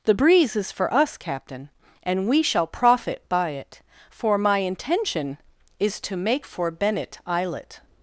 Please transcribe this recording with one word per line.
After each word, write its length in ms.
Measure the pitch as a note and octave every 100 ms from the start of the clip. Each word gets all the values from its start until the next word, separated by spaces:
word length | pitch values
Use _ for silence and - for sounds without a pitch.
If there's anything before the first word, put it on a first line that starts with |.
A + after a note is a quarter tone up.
"The 100 | -
breeze 420 | G3+ C#4+ F4+ C4+
is 160 | A3 F#3+
for 220 | - F#3
us, 240 | C4 D#4 -
captain." 520 | E3+ C3+ - B2+ C#3+ _ _ _
"And 260 | - F#3 G3
we 120 | D4
shall 260 | D#4 F#3+ E3
profit 600 | - B3 A#3+ - - _
by 220 | F3+ F3
it, 320 | C#3 - - _ - -
for 260 | - A3 G3+
my 220 | G#3 G3+
intention 800 | F#3 F#3+ - F#4 - E3 C#3+ C3+ _ _ _ _
is 220 | G#3 -
to 180 | - F#3
make 280 | G3 C#4
for 280 | - - E3+
Bennet 480 | E3 G3+ G3+ B2+ - -
Islet. 520 | F3 F#3 C#3 - - _ _